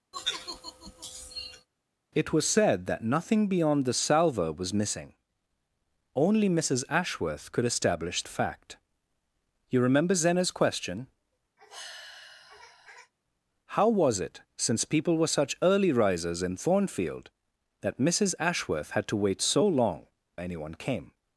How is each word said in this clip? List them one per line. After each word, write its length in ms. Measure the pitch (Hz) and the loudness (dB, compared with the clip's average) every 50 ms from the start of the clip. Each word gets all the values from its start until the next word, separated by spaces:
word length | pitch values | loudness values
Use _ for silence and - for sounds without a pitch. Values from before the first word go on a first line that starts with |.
| _ _ - - - - - - - - 339 - - - - - 339 - - - - - - - - - - - - - - - _ _ _ _ _ _ _ _ _ _ _ | _ _ -16 -8 -6 -6 -6 -6 -10 -14 -16 -16 -16 -20 -20 -18 -20 -20 -20 -18 -18 -16 -16 -16 -18 -16 -14 -14 -16 -16 -18 -20 _ _ _ _ _ _ _ _ _ _ _
It 180 | 151 156 - | -2 -2 2
was 160 | - 156 - | 0 0 0
said 380 | - - 214 214 175 113 90 90 | 2 2 4 4 4 2 0 -2
that 180 | 95 87 82 - | -4 -4 -2 -2
nothing 440 | 113 131 160 170 - 226 214 214 | 0 0 -2 0 2 2 2 2
beyond 380 | 196 190 175 165 151 147 143 131 | 2 2 2 2 4 2 2 2
the 80 | 123 117 | 0 0
salver 580 | - - - 151 156 175 165 127 104 85 80 | -2 2 2 4 4 4 2 2 0 -2 -2
was 220 | 76 80 92 92 104 | -2 -4 -6 -2 0
missing. 400 | 104 104 101 - 82 73 65 _ _ _ _ _ _ _ _ _ _ _ _ _ _ _ _ _ _ _ _ _ | -2 -2 -2 -4 -8 -10 -14 _ _ _ _ _ _ _ _ _ _ _ _ _ _ _ _ _ _ _ _ _
Only 340 | 127 151 190 214 220 208 | 2 2 4 4 4 4
Missus 360 | 196 170 165 151 - 147 120 131 | 4 2 2 2 0 -2 -2 -2
Ashworth 640 | - - 170 180 - - - 90 80 73 - - - | 0 -2 -2 0 -2 -6 -4 -4 -4 -4 -6 -10 -4
could 140 | - - 117 | -2 -2 0
establish 560 | 120 - - - 104 87 82 82 87 - - - | 0 -2 0 0 0 0 0 -4 -6 -6 -6 -8
fact. 500 | - - - 117 87 - _ _ - - _ _ _ _ _ _ _ _ _ _ _ _ _ _ _ _ _ _ _ | -6 -4 -2 -2 -2 -4 _ _ -20 -20 _ _ _ _ _ _ _ _ _ _ _ _ _ _ _ _ _ _ _
You 100 | - 127 | 2 2
remember 360 | 123 127 131 143 160 175 196 | 4 6 4 4 4 4 0
Zena's 360 | 180 156 175 175 180 185 - | 2 2 2 2 2 0 -2
question: 560 | - - 165 117 - - - - 90 107 131 - _ _ _ _ _ _ _ _ _ _ - _ - - - - - - - - - - - - - - - - - - - - - - _ - - - - _ _ _ _ _ _ _ _ _ _ _ _ | 0 2 2 2 2 -2 -8 -8 -8 -8 -10 -14 _ _ _ _ _ _ _ _ _ _ -20 _ -18 -16 -16 -16 -16 -18 -18 -18 -20 -20 -20 -20 -20 -20 -20 -20 -20 -20 -20 -20 -20 -20 _ -20 -20 -20 -20 _ _ _ _ _ _ _ _ _ _ _ _
'How 220 | _ - 170 196 | _ 0 2 4
was 320 | 226 233 196 160 131 110 92 | 4 4 4 4 4 2 0
it, 220 | 82 65 - - _ _ _ | -4 -6 -8 -18 _ _ _
since 260 | - - - 117 110 - | -6 -2 -2 0 -2 -2
people 320 | _ - 156 - 175 165 | _ 0 0 2 2 2
were 240 | 160 165 147 - 160 | 2 2 0 2 0
such 160 | 143 - - _ | 0 -2 -2 _
early 320 | 165 180 196 202 196 180 135 | 2 2 4 4 2 2 4
risers 480 | 120 107 98 92 85 85 85 85 87 | 4 4 4 2 0 -2 -4 -2 -2
in 160 | 90 90 92 | -2 -4 -4
Thornfield, 720 | - - 156 185 202 202 - - - 90 76 65 64 - - _ _ _ _ _ _ _ _ _ _ | -2 0 0 2 2 0 -2 -2 -2 -4 -2 -4 -8 -14 -18 _ _ _ _ _ _ _ _ _ _
that 200 | - 101 - - | -6 -6 -2 0
Missus 360 | 127 170 175 - 214 185 - | 0 0 2 2 0 0 0
Ashworth 520 | - 151 175 170 - - - 87 76 73 - | -2 -2 -2 -2 -2 -4 -2 -4 -4 -4 -2
had 180 | - 107 101 | -4 -4 -2
to 80 | - 117 | -2 -2
wait 240 | 104 101 101 95 - | 0 2 0 0 0
so 260 | - - - 143 170 | -2 0 2 2 2
long 420 | 208 170 127 120 101 82 65 58 _ _ _ _ _ _ - | 4 4 2 2 2 0 -4 -12 _ _ _ _ _ _ -10
anyone 340 | 90 90 87 80 76 78 82 | -8 -8 -8 -8 -8 -10 -12
came?' 400 | _ - - 127 90 67 57 _ _ _ _ _ | _ -6 -6 -6 -6 -8 -14 _ _ _ _ _